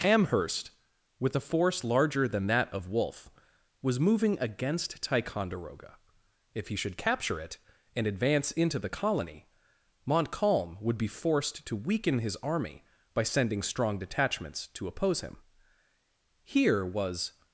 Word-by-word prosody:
Amherst, 205 0 +4 0.5
with 130 +2 0
a - - +4
force 170 +2 +1
larger 135 +3 +4
than 105 -5 -1
that 120 +3 +3
of 95 -2 -6
Wolfe, 115 +5 -2 0.5
was 130 -1 +1
moving 210 +2 +4
against 130 +8 -3
Ticonderoga. 100 -8 -3 0.6
If - - -6
he - - -4
should - - -3
capture - - 0
it, - - -10 0.4
and 115 -2 0
advance 135 +8 +2
into 165 -3 +2
the - - -5
colony, 170 - -2 0.6
Montcalm 160 - +2
would 115 +2 0
be 110 -1 -1
forced 145 +6 -1
to 115 - -3
weaken 170 - +1
his 110 -5 -2
army - - -3 0.3
by 115 - +2
sending 110 -3 +1
strong 110 -4 0
detachments 95 -2 -2
to - - -8
oppose 190 -3 0
him. - - -13 1.0
Here 270 - +4
was 90 -2 -2
125 Hz, 135 wpm, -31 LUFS, 105-165 Hz, 1.0 s, Amherst